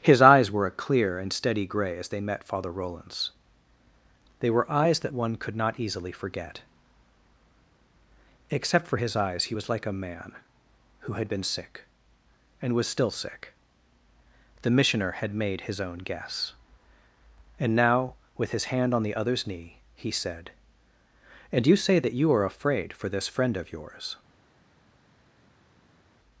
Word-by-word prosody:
His 145 -6 +8
eyes 130 -5 +11
were 100 -1 +1
a 95 - -2
clear 110 -10 +1
and 95 0 -7
steady 105 -4 0
gray 100 -2 -2
as 90 0 -7
they 100 +2 -6
met 100 -1 -4
Father 95 -2 -5
Roland's. 90 -2 -5 1.1
They 120 - +1
were 120 +1 +2
eyes 155 +2 +4
that 155 - -5
one 115 -3 -2
could 110 -1 -8
not 110 +1 -1
easily 90 -6 -5
forget. - - -9 1.9
Except - - +2
for - - -1
his 115 -2 -2
eyes 95 -4 +1
he 115 - -6
was 105 -2 -5
like 115 -2 -2
a 105 - -3
man 90 -3 -9 0.7
who - - -8
had 110 +1 -4
been 95 -2 -4
sick, - - -4 0.7
and 120 - -1
was 120 -1 +1
still - - 0
sick. - - -9 1.1
The 120 - +1
Missioner 120 -7 +4
had 105 +2 -5
made 105 -3 -3
his 105 -2 -6
own 90 -3 -6
guess. 95 - -5 1.1
And 115 -2 +1
now, 120 +2 +4 0.2
with - - -2
his - - -1
hand 125 -1 0
on 115 -2 +2
the 105 -1 -3
other's 120 +3 -1
knee, 85 - -11
he - - -7
said: - - -4 1.0
"And - - +2
you 180 - +10
say 190 -3 +4
that - - -2
you 150 +5 +4
are 100 - +4
afraid 140 +8 -2
for 100 - -6
this 95 0 -2
friend 125 -5 0
of 90 -4 -7
yours?" - - -10
110 Hz, 155 wpm, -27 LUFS, 95-125 Hz, 1.9 s, eyes